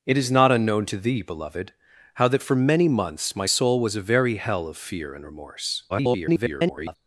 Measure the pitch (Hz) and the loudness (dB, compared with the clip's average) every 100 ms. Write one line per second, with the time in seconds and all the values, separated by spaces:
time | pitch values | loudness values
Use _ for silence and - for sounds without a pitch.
0 | - 135 123 131 131 120 110 107 101 101 | 0 0 4 6 6 6 2 0 -2 -4
1 | 110 127 92 82 76 85 95 _ _ - | -2 -2 -6 -8 -6 -8 -10 _ _ -20
2 | _ - 123 131 - 131 135 160 175 117 | _ 0 2 2 0 2 4 4 4 2
3 | 90 76 - 101 95 - 123 123 113 107 | -2 -6 -8 -4 -2 2 2 2 0 -2
4 | 95 120 127 104 - 95 80 78 - 90 | 0 2 2 -2 -4 -4 -4 -10 -10 -8
5 | 73 69 73 73 73 - - - _ 98 | -8 -12 -14 -16 -16 -12 -8 -8 _ -2
6 | 143 110 82 165 117 71 170 - 160 - | 0 0 0 0 0 0 -2 -2 -10 -10